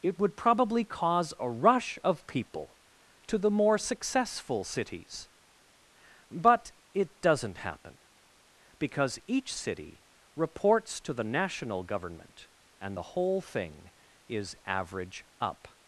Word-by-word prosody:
"It 185 0 -1
would 205 -1 +2
probably 235 -1 +4
cause 170 -5 +1
a 125 - -2
rush 230 - +4
of - - +1
people - - -7 0.5
to 220 - +1
the 210 0 +3
more 210 +1 +6
successful 250 +2 -1
cities. - - -7 1.0
But 235 0 +5 0.2
it 195 0 -2
doesn't 135 - +3
happen, - - -10 0.8
because 135 -5 -1
each 260 +4 -1
city - - -7 0.3
reports 205 +7 +2
to - - -5
the 115 - -3
National 115 - -2
government 90 -3 -9 0.3
and 100 -1 -8
the 90 - -6
whole 185 - 0
thing 75 - -8 0.4
is 105 -6 -6
average 95 -1 -5 0.2
up. - - -4
175 Hz, 120 wpm, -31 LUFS, -, 1.0 s, more